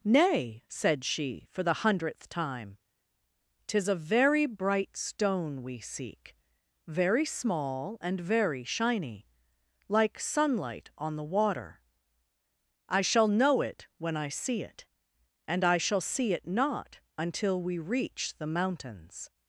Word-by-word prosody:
"Nay," 220 - +4
said 145 -5 +1
she, 135 -2 -2
for 185 - -3
the 170 -3 +1
hundredth 180 -7 +1
time. 125 -11 -6 0.9
"Tis 210 -2 +1
a 175 -6 -1
very 280 - +6
bright 195 -4 -1
stone 175 -10 -1
we 125 -1 -9
seek, 105 - -10 0.5
very 185 - +3
small 170 - -3
and 180 +2 -2
very 175 - +1
shiny, 170 - -1 0.6
like 215 0 +3
sunlight 285 - -1
on 155 +1 -5
the 150 0 -7
water. 205 0 0 1.1
I 195 - +3
shall 220 +3 +5
know 255 +6 +5
it - - -5
when 165 -1 -3
I 150 -1 -3
see 230 - -2
it, - - -14 0.6
and 180 +3 +1
I 175 0 +6
shall 195 +3 +2
see 235 +4 0
it 175 - -3
not 255 +9 -1 0.2
until 180 +3 -1
we 180 0 -3
reach 230 +11 -3
the 155 - -6
mountains." 150 - -5
180 Hz, 130 wpm, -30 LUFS, 155-220 Hz, 1.1 s, very